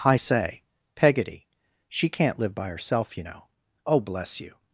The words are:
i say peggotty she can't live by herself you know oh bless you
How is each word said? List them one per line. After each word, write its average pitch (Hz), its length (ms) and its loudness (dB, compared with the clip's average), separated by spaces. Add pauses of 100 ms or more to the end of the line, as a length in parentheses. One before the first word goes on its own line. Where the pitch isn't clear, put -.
i 135 140 6
say 117 500 0 (320)
peggotty 139 520 2 (420)
she - 200 0
can't 156 300 0
live 104 140 -2
by 98 160 -6
herself 110 480 -2
you 87 60 -10
know - 260 -14 (400)
oh 151 140 4
bless 92 400 -4
you 87 160 -18 (160)